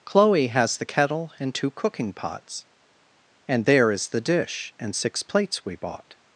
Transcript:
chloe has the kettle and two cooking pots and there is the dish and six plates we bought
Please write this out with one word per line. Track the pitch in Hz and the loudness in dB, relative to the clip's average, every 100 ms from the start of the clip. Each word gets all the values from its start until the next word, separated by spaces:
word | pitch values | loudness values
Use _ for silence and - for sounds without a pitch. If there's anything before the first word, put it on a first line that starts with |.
chloe | - 196 214 185 127 | 4 6 6 4 2
has | 127 113 - | 2 2 0
the | |
kettle | - - 147 156 165 - | -2 0 2 0 -6 -6
and | 135 | -6
two | - 139 | -4 -6
cooking | - 214 - 110 | -2 -4 -2 -6
pots | - 87 85 - - _ _ _ _ _ _ _ _ - | -6 -8 -8 -14 -16 _ _ _ _ _ _ _ _ -2
and | 123 | 0
there | 110 139 113 | 4 6 4
is | 101 - | 2 -2
the | 117 | -4
dish | 117 170 - - - - | 0 -2 -2 -8 -12 -10
and | 110 | -8
six | - 120 - | -4 -4 -6
plates | - 202 202 - | -2 -2 -2 -6
we | - | -10
bought | 87 90 82 _ - _ | -10 -10 -10 _ -20 _